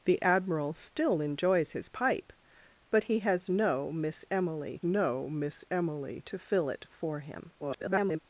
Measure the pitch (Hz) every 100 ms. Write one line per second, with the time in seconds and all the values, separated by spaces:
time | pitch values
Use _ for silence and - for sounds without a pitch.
0 | - 180 185 185 185 156 143 160 - -
1 | 320 170 147 143 180 180 151 127 - -
2 | 247 - - - _ - - _ _ 220
3 | - 220 202 180 - 185 214 135 143 160
4 | 151 - - 190 175 156 139 - 175 196
5 | 160 127 143 151 147 - - 180 170 151
6 | 135 - - 185 - 196 143 - - -
7 | 160 147 143 - 170 _ 143 - 196 196
8 | 196 160